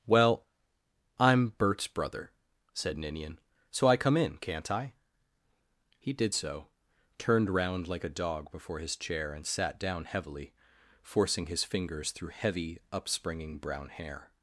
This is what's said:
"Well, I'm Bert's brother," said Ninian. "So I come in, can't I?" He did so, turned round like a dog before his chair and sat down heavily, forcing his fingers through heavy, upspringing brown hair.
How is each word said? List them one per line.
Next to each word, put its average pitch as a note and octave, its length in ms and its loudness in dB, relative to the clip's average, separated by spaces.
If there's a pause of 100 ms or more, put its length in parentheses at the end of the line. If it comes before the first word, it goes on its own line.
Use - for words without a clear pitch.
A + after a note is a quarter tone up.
"Well, A#2 420 6 (720)
I'm B2+ 300 6
Bert's G2+ 380 2
brother," - 440 -6 (420)
said D#2 240 -4
Ninian. D#2 420 -6 (300)
"So - 180 2
I B2+ 100 8
come C#3 200 4
in, C3 200 0
can't D#2+ 340 -6
I?" A#2 220 -2 (1040)
He - 140 -6
did A2+ 220 0
so, D2 360 -6 (480)
turned A2+ 320 4
round F2+ 380 0
like F2 180 -4
a E2+ 40 -4
dog D#2 420 -4
before E2 280 -10
his D#2+ 160 -6
chair D#2 380 -4
and D2+ 120 -10
sat - 340 -2
down F2+ 260 -4
heavily, D2 480 -8 (500)
forcing F#2+ 440 2
his E2 180 -2
fingers D#2+ 460 -4
through - 180 -10
heavy, E2+ 500 -2 (140)
upspringing D#2+ 680 -6
brown C#2+ 300 -6
hair. D2 420 -12 (120)